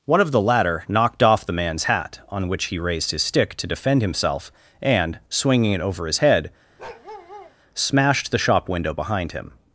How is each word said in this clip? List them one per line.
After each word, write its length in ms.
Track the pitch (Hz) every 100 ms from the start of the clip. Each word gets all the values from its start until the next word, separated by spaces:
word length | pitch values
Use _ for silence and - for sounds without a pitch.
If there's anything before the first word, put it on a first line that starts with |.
One 140 | - 170
of 120 | 175
the 100 | 127
latter 420 | 101 120 90 82 -
knocked 340 | 107 117 -
off 240 | 117 107
the 80 | -
man's 320 | 87 85 82
hat, 380 | - 104 - - -
on 180 | 101 90
which 200 | 92 -
he 120 | 87
raised 320 | 87 82 -
his 100 | 78
stick 340 | - 151 107
to 120 | - 87
defend 340 | 87 135 139
himself 500 | 104 80 82 71 - _ _ _
and, 380 | 135 110 85 87 _
swinging 440 | - 139 127 110
it 80 | 95
over 260 | 92 90 82
his 120 | -
head, 340 | 147 98 76 _ _ _ - - 370 427 349 415 370 _ _
smashed 580 | - - 139 139 139 -
the 60 | 117
shop 300 | - 98 -
window 260 | 90 80
behind 380 | 76 76 104 85
him. 220 | - - - _